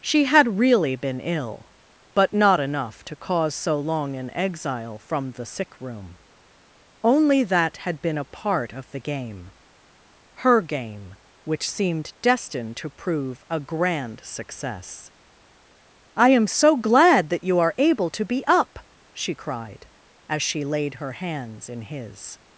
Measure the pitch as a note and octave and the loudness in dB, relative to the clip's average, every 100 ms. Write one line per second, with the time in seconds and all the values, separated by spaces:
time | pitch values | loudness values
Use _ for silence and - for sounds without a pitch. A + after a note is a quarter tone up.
0 | - D4+ C4+ D4+ A#3+ G3 B3+ A#3 D3 C3 | 2 2 6 6 6 4 4 4 2 0
1 | C3+ B2+ C#3 E3+ A#2+ - - _ _ _ | -4 -4 -2 -4 -4 -10 -16 _ _ _
2 | _ - F#3+ G#3 G#3 F3 C#3 C#3+ A#2 - | _ 2 2 4 4 4 0 -2 -6 -10
3 | - D3+ - F3+ D#3 - F3+ D3 C#3+ D#3+ | -16 -14 -2 0 0 -2 -2 -2 0 -2
4 | C#3 C3 B2+ - F#3+ E3 D3 B2 A2+ G#2+ | -2 -6 -8 -4 -6 -4 -6 -6 -8 -12
5 | - D3+ C3+ B2 A#2 - - - C3 A2+ | -6 -4 -4 -8 -10 -8 -8 -8 -12 -10
6 | F#2 F2 _ _ _ _ _ _ _ _ | -14 -18 _ _ _ _ _ _ _ _
7 | A3+ C#4+ D4+ C#4 G3+ F#3 D#3+ - F#3 D#3+ | 4 4 6 4 4 2 0 -2 -6 -4
8 | E3+ D3+ C#3 - G#3 E3+ A#2+ C3 - C#3 | -2 -4 -6 -6 -2 0 -2 -10 -10 -10
9 | D3 C#3+ A#2+ G2 F2+ - _ _ _ _ | -6 -6 -8 -10 -14 -20 _ _ _ _
10 | _ _ _ - B3+ A#3 E3 C#3+ A2+ G#2 | _ _ _ 0 4 4 2 -6 -6 -12
11 | F#2+ F2+ _ _ - D#3 - - F#3 E3 | -14 -18 _ _ -4 -4 -4 -2 0 0
12 | D3+ - B3 B3+ - C3 A2+ A2+ D3+ - | -4 0 2 2 -2 -6 -6 -8 -10 -8
13 | - D#3+ C3 B2 _ D#3+ C#3 D#3+ F3+ D#3+ | -4 -2 -4 -8 _ -6 -4 -2 -2 -2
14 | B2 A2 - - A2+ - C3+ F#2+ - - | -6 -10 -12 -12 -12 -10 -8 -8 -12 -18
15 | - _ _ _ _ _ _ _ _ _ | -20 _ _ _ _ _ _ _ _ _
16 | _ - B3 C4 A3 - D4+ C#4+ A3 A#3+ | _ 2 6 6 4 4 4 4 4 6
17 | A3 B3 D#3 F3 F3+ F3+ E3 F#3+ D#4 C#4 | 8 6 2 -2 2 2 2 4 2 2
18 | E3+ - F3+ B3 - F4 - - - _ | -2 -2 -4 -2 2 2 2 -8 -20 _
19 | _ - - C#3+ - B2 A2 - - _ | _ -10 -6 -6 -6 -8 -8 -16 -20 _
20 | _ _ - D3+ - D#3 C#3+ D3+ D3 B2 | _ _ -4 -2 -2 -2 -2 -2 -2 -4
21 | C#3 B2 F3+ D3+ A#2+ G#2+ - A#2+ G#2+ C#3+ | -10 -8 -6 -6 -8 -12 -10 -10 -8 -10
22 | A2 G#2 - - _ | -10 -14 -18 -18 _